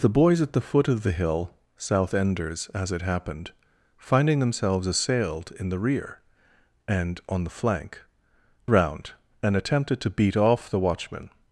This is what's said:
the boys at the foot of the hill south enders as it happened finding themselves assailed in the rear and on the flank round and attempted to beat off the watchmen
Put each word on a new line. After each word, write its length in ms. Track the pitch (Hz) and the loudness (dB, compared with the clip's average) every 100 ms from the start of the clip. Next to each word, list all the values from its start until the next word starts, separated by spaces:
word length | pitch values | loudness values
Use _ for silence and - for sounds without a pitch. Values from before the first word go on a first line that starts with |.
the 80 | 120 | 2
boys 320 | 123 170 170 | 4 4 4
at 120 | 147 | 2
the 80 | 127 | -2
foot 260 | - 143 139 | 2 2 2
of 160 | 117 | 0
the 80 | 104 | 0
hill 420 | 85 82 80 87 _ _ _ | 0 0 0 -4 _ _ _
south 380 | - 98 92 | -2 0 2
enders 560 | 101 98 90 80 80 - | 0 0 0 -4 -8 -8
as 180 | 98 92 | -6 -4
it 120 | 87 | -4
happened 480 | 92 90 - 76 85 _ _ _ _ _ | -2 -2 -4 -10 -12 _ _ _ _ _
finding 400 | - 131 151 147 | 0 2 4 2
themselves 480 | 123 - 101 95 92 | 0 0 0 0 0
assailed 640 | 87 - 127 95 80 85 - | -2 0 0 0 -4 -10 -8
in 100 | 92 | -4
the 80 | 92 | -2
rear 440 | 117 131 - - _ _ _ _ _ _ - | -2 -2 -6 -16 _ _ _ _ _ _ -2
and 340 | 95 87 87 - | -2 0 -6 -4
on 140 | 95 | -4
the 80 | 85 | -4
flank 500 | - 117 90 - - _ _ _ _ _ _ - | -2 -2 -2 -6 -18 _ _ _ _ _ _ 4
round 440 | 107 80 78 - - _ _ | 4 4 -4 -14 -20 _ _
and 140 | 104 98 | 0 0
attempted 420 | - 143 143 131 | 0 -2 0 -2
to 100 | 104 | -2
beat 260 | - 104 104 | 2 2 4
off 320 | 107 117 - | 4 2 0
the 100 | 101 | -2
watchmen 520 | 92 82 - - - _ _ | 0 -2 -8 -14 -16 _ _